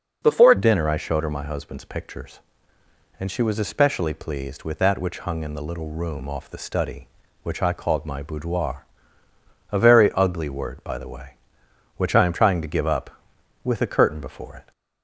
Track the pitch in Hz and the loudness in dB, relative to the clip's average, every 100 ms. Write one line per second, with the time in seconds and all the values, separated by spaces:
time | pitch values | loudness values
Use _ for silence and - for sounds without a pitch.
0 | _ _ 151 - 247 208 113 98 78 78 | _ _ 2 8 8 8 4 4 2 -2
1 | - 78 78 73 71 73 - 69 - 82 | 0 -2 0 -4 -6 -8 -8 -14 -10 -10
2 | - 65 67 - _ _ _ _ _ _ | -10 -14 -14 -18 _ _ _ _ _ _
3 | _ _ 98 - 113 107 101 - 143 - | _ _ -8 -2 -2 0 -4 2 0 2
4 | 82 76 - 71 67 67 80 76 95 95 | -4 -4 -6 -6 -6 -8 -8 0 0 0
5 | 87 - - 82 76 76 76 85 80 78 | -4 -6 -6 -6 -6 -6 -8 -6 -6 -4
6 | 85 71 69 69 - - - 90 76 64 | -6 -6 -6 -8 -10 -14 -6 -4 -4 -6
7 | - _ _ _ 85 - 87 85 - 76 | -16 _ _ _ -8 -2 -2 -2 -2 -2
8 | 76 69 71 78 80 87 73 67 _ _ | -2 -8 -8 -8 -4 -2 -2 -6 _ _
9 | _ _ _ _ _ _ _ 101 117 120 | _ _ _ _ _ _ _ 4 8 8
10 | 104 - 95 85 76 69 65 65 - 64 | 6 4 0 0 -6 -4 -8 -8 -8 -8
11 | 64 64 65 _ _ _ _ _ _ - | -8 -12 -16 _ _ _ _ _ _ -4
12 | 92 113 90 82 107 87 85 80 76 71 | 2 4 4 4 2 2 -2 -2 0 -2
13 | - - _ _ _ _ 123 117 123 - | -4 -20 _ _ _ _ -6 -2 -2 2
14 | 123 76 73 - - - - _ _ _ | 2 2 -10 -12 -14 -14 -20 _ _ _